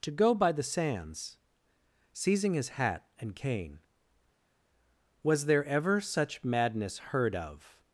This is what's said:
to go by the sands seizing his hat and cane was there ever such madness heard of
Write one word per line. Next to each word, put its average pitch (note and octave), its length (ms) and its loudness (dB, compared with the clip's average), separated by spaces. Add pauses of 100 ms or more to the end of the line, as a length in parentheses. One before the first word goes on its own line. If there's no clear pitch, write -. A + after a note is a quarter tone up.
to D#3+ 100 -6
go G#3 220 6
by F#3+ 180 4
the D3 120 -2
sands G#2 720 -4 (720)
seizing G3 440 0
his C3 140 -2
hat G#2+ 380 -2 (120)
and G#2+ 160 -8
cane F2+ 460 -6 (1400)
was D3 240 2
there D3 200 4
ever D#3+ 360 0
such - 420 -4
madness A#2+ 540 0
heard A#2 400 -2
of D#2 580 -12